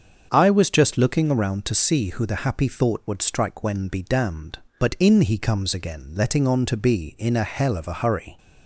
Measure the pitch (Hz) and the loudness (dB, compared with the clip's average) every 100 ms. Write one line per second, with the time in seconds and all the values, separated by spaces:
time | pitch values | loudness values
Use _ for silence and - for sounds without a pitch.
0 | _ _ _ 131 190 208 185 - 143 - | _ _ _ 4 6 4 4 4 2 2
1 | 127 - 156 131 98 98 - 110 - 156 | 2 2 2 2 0 -2 -4 -4 0 0
2 | 95 - 107 101 139 - 135 - 123 104 | -2 -4 -4 -2 -4 -2 -2 2 0 0
3 | - 101 - - 104 - 110 101 95 95 | -6 -6 -4 -2 -4 -4 -4 -4 -4 -6
4 | 90 131 113 80 78 - - _ 120 - | -2 -2 -2 -6 -12 -18 -20 _ -2 4
5 | 190 214 104 107 - 104 92 92 85 76 | 4 6 4 0 0 -2 -2 -6 -8 -10
6 | 67 85 123 151 131 127 123 107 120 107 | -10 -2 0 2 2 0 0 0 0 0
7 | 76 - 117 117 104 - 135 92 80 82 | -4 -6 -2 -2 -2 -2 -2 -2 -6 -4
8 | 117 98 - - _ - | -2 -2 -6 -20 _ -20